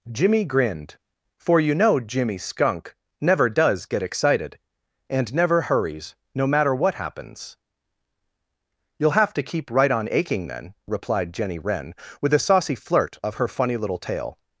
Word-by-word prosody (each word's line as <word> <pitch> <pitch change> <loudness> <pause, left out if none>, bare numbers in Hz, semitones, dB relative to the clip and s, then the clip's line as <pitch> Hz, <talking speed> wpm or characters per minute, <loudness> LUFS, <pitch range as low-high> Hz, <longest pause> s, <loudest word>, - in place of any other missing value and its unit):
Jimmy 200 - +3
grinned, 120 - -1 0.4
for 170 -1 +4
you 150 -2 +2
know 215 -3 +4
Jimmy 115 -3 -3
Skunk - - -2 0.3
never - - +4
does - - +2
get - - -3
excited - - 0 0.5
and 130 -4 -1
never 170 +3 +3
hurries, 80 - -2 0.2
no 135 0 0
matter 145 -1 +3
what 180 +8 +1
happens. - - -10 1.4
"You'll 155 0 +3
have 215 -1 +3
to 145 - -1
keep 160 +2 -6
right 135 +3 +4
on 115 -3 -1
aching 100 - -1
then," - - -11
replied 85 -1 -3
Jenny 95 -6 -4
Wren, - - -5 0.3
with 145 +1 0
a 150 - +6
saucy 185 -5 +3
flirt 120 - -1
of 105 +1 -5
her 125 - 0
funny 125 -1 -1
little 105 -5 -4
tail. - - -6
135 Hz, 155 wpm, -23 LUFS, 110-160 Hz, 1.4 s, a